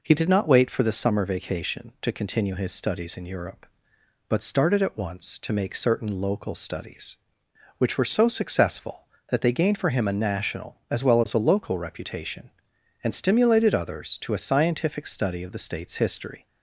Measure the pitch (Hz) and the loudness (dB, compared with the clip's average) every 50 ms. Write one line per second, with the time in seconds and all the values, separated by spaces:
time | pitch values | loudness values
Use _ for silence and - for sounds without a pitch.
0 | _ - 156 143 165 175 185 196 - 165 139 127 127 - - - 117 110 107 - | _ 2 2 2 4 2 2 2 4 6 6 6 6 4 0 0 2 4 4 6
1 | - 120 107 104 95 92 95 92 - - 98 85 80 - - - - - _ _ | 6 4 2 2 0 0 -2 -4 -2 -4 -4 -4 -4 -6 -8 -8 -12 -18 _ _
2 | - 120 - - 110 101 - 117 104 98 90 90 98 90 - - - 104 90 90 | -6 -6 -4 -4 -6 -2 -2 -2 -2 -2 -2 -4 -2 -2 -2 0 0 -2 -4 -4
3 | 87 85 - 92 90 90 95 90 87 92 - _ - _ _ _ _ _ _ _ | -6 -6 -6 -8 -8 -10 -8 -8 -8 -10 -12 _ -20 _ _ _ _ _ _ _
4 | _ _ _ _ _ _ 117 107 - - - 135 143 170 202 202 196 - _ - | _ _ _ _ _ _ 0 0 0 2 2 2 2 2 2 0 0 -2 _ -6
5 | 98 85 87 90 - - - - - - 110 104 98 95 - - - 120 113 - | -6 -6 -6 -4 -4 -4 -4 -4 -4 -2 -2 -2 -2 -2 -4 -2 0 0 0 0
6 | 117 104 101 92 95 98 101 98 - - 87 - - - - 78 - - - - | -2 -6 -4 -2 -2 -2 -4 -4 -6 -8 -6 -4 -4 -4 -6 -8 -8 -12 -12 -8
7 | - - - _ _ _ _ _ _ _ _ _ - - _ _ 127 120 - - | -8 -8 -8 _ _ _ _ _ _ _ _ _ -20 -20 _ _ 0 0 0 0
8 | 123 - - - 226 233 - - 190 - - - 120 90 - - - - - - | 0 2 4 4 4 2 2 0 2 2 4 4 4 4 2 -2 -2 -8 -12 -12
9 | _ _ _ _ _ - - - - 123 123 - 170 202 208 - - 156 120 131 | _ _ _ _ _ -2 -2 2 2 0 2 2 0 0 0 0 -2 0 0 0
10 | 110 101 98 101 110 104 101 98 95 - - 95 87 - - _ _ _ 131 117 | 0 0 0 0 0 0 0 0 -2 -4 -6 -6 -10 -12 -16 _ _ _ -4 0
11 | 131 135 120 117 117 - - 113 107 139 185 208 - - 98 87 85 82 _ - | 4 4 4 4 4 2 2 2 4 4 2 2 0 -4 -4 -4 -4 -8 _ -10
12 | 90 - - 85 80 - - - - - _ _ _ _ _ _ _ _ _ _ | -10 -8 -8 -6 -8 -8 -10 -12 -14 -20 _ _ _ _ _ _ _ _ _ _
13 | - 117 107 - - 190 208 240 247 240 226 226 226 214 147 92 85 90 82 78 | -4 0 0 2 2 2 2 4 4 4 4 4 4 2 2 0 -2 -4 -8 -10
14 | - - - - - - 110 98 - - 135 139 156 170 160 - - 151 - - | -8 -8 -8 -8 -4 -2 -2 0 2 2 4 4 4 2 0 -2 -2 -4 -4 -2
15 | - - - - 107 92 90 87 90 90 - - - - - 80 85 - - - | -2 -2 0 0 0 -2 -2 -4 -8 -6 -2 -2 -2 0 -2 -4 -4 -4 0 0
16 | 120 101 - - - 101 - - _ _ _ _ | 0 0 0 -4 -6 -12 -14 -14 _ _ _ _